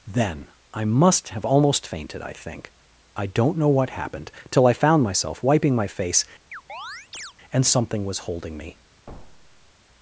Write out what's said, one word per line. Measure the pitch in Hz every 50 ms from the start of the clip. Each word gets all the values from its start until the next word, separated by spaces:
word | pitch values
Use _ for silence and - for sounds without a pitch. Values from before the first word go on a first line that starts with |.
| _
"Then, | - 95 120 113 95 80 71 73 - _ _ _ _ -
I | 110 110
must | 107 113 131 165 185 175 - - -
have | - 107 98
almost | 110 135 143 147 143 139 - -
fainted, | - - 80 76 - - - -
I | - -
think; | - - 82 - - - - _ _ _ _ _ _ _ _ _
I | - 104
don't | 98 - - 117 143 185
know | 165 151 147
what | 139 135 131 127
happened | - - - - - 78 - - - - - -
till | - 139 127
I | 123 117
found | - - 151 165 156 127
myself | 101 95 - - 78 80 - -
wiping | 127 147 156 - 147 127
my | 117 104
face, | 95 - - 95 87 87 - - - - - _ _ - - _ - 302 370 - - - - - _ - - - - _ _ - -
and | - 135 131
something | - - 131 120 - - 107 101
was | 98 95 - - -
holding | 87 87 85 85 78
me. | 76 73 82 - _ _ _ _ _ _ - - - - - - - - - - _ _ _ _ _ _ _ _ _